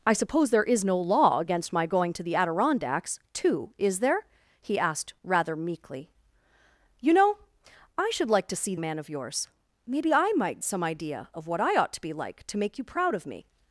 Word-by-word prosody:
"I 220 - +6
suppose 270 +7 +2
there 220 -3 +5
is 235 -2 +2
no 185 -2 +2
law 180 +4 +5
against 170 +1 -2
my 165 -1 +2
going 180 0 +1
to 185 - -8
the 170 - -3
Adirondacks, 200 - +1
too, 360 0 -1
is 195 -2 +1
there?" 320 - +2 0.3
he 205 - -2
asked, 155 - -1
rather 170 -3 +1
meekly. 160 -3 -8 0.9
"You 310 +6 +5
know, 400 +3 +6 0.6
I - - +1
should 360 - -1
like 205 -3 +3
to 190 - -4
see 190 +2 -2
man 160 -1 -4
of 155 - -11
yours. 140 -6 -4 0.4
Maybe 305 +5 0
I 345 +10 +5
might 280 - -1
some 190 -4 -1
idea 160 -2 -5
of 165 0 -12
what 170 0 -3
I - - +2
ought - - +3
to - - -8
be 160 -2 -7
like 155 - -10
to 210 - -5
make 205 +2 -3
you 265 - -7
proud 355 +1 0
of - - -5
me. - - -13
190 Hz, 205 wpm, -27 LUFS, 165-270 Hz, 0.9 s, I